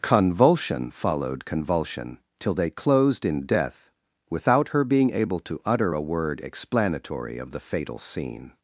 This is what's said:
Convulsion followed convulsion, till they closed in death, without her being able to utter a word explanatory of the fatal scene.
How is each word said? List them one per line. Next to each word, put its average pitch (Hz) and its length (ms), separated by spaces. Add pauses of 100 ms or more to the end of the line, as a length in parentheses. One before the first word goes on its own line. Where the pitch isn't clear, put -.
Convulsion 95 880
followed 67 560
convulsion, 78 720 (220)
till 98 160
they 85 160
closed 135 520
in 73 220
death, 78 460 (400)
without 147 380
her 143 140
being 131 280
able 95 300
to - 220
utter 107 300
a 76 100
word 78 380
explanatory 69 1000
of 65 140
the 71 80
fatal 69 380
scene. 62 560 (100)